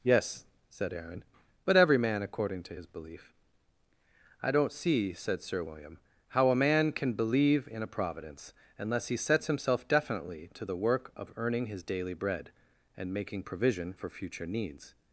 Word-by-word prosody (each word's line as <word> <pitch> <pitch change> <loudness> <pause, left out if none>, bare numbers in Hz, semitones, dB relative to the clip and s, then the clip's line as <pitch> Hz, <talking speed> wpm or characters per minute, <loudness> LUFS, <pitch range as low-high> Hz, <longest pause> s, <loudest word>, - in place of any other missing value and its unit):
"Yes," 125 - +3 0.2
said - - -5
Aaron. 85 0 -10 0.4
"But 190 - +5
every 180 -7 +9
man 110 -3 0
according 100 -2 -4
to - - -12
his 90 -3 -12
belief." 80 -4 -15 1.1
"I 135 - 0
don't 145 -1 +4
see," 145 - 0
said - - -4
Sir 85 - -4
William, 75 -2 -13 0.3
"how 130 0 +5
a 130 - +4
man 155 +3 +5
can 130 -5 -1
BELIEVE 135 +6 +3
in 110 0 -8
a 110 - -4
Providence 80 -6 -7 0.3
unless 115 +3 -2
he 120 - -1
sets 150 +7 +3
himself 140 -5 0
definitely 95 - 0
to 110 - -10
the 95 - -4
work 120 +7 0
of - - -11
earning 120 +1 -1
his 100 -4 -8
daily 90 0 -4
bread, 80 - -4 0.5
and 95 0 -6
making 100 -1 -5
provision 95 -8 -1
for 95 - -9
future 85 - -9
needs. 90 -9 -7
110 Hz, 170 wpm, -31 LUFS, 90-130 Hz, 1.1 s, every